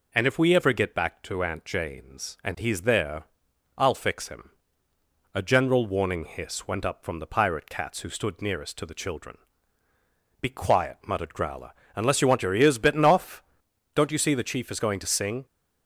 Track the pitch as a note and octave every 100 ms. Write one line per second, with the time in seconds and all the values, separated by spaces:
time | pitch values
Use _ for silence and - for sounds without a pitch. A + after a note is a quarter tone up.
0 | _ A#2 B2+ - E3 F3+ C#3 A2+ G#2 -
1 | E2+ _ - F#2+ F2 D#2+ - F#2 D#2+ C2+
2 | B1+ C2+ - - G2 F2+ A#2 F#2 G2+ A2
3 | D2+ D2+ - _ _ _ _ - C3 A2
4 | G#2+ - - A#1+ - _ _ _ _ _
5 | _ _ _ G2 F#2+ C3 C3 B2+ A2 F#2+
6 | F#2+ F2 D#2 - D#2+ - - G2 F#2 -
7 | - E2 D#2+ - G2+ D#2 - - E2 -
8 | E2 - A2 F2 G#2 F2 D2 - E2 D#2+
9 | G2 D#2 - - _ _ _ _ _ _
10 | _ _ _ _ C3 - - G2+ D2+ -
11 | - F2+ E2 - E2 C2 B1 _ _ -
12 | A#2 C#3 C3+ B2+ F#2 G2 D3+ A#2+ D3 D3
13 | D3+ F3+ - - _ _ _ _ _ -
14 | D3 D3+ D3+ C3+ A2+ C3 A2+ G2 A2 G2
15 | - - G2+ A#2+ C#3 _ _ _